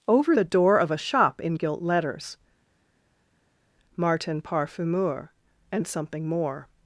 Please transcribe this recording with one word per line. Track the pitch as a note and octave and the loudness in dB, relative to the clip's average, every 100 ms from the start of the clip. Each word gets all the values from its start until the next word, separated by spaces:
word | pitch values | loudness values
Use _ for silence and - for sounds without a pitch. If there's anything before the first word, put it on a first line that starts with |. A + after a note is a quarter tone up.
| - | 4
Over | A#3+ D4 | 2 4
the | C#4+ | 2
door | F3+ F#3 F3+ G#3 | 4 4 6 4
of | E3 | 2
a | D#3 | -2
shop, | - C4+ E3+ - | -2 2 2 2
in | E3 | -4
gilt | D#3+ D#3 D3+ | -2 -4 -4
letters: | E3+ F3 D#3 - - - _ _ _ _ _ _ _ _ _ _ _ _ _ _ _ - | 0 0 0 -8 -12 -18 _ _ _ _ _ _ _ _ _ _ _ _ _ _ _ -2
"Martin | E3+ E3 - D#3 | 0 0 -2 -6
Parfumeur", | - E3 C#3+ - E3 F3+ F#3 C3 D#3 _ _ _ _ | -2 -2 -2 -4 -2 0 -2 -4 -10 _ _ _ _
and | F#3 E3+ | -4 -4
something | E3 D3+ D#3 D#3 | -6 -6 -6 -4
more. | E3 D3+ C#3 C3+ _ | -2 -2 -6 -14 _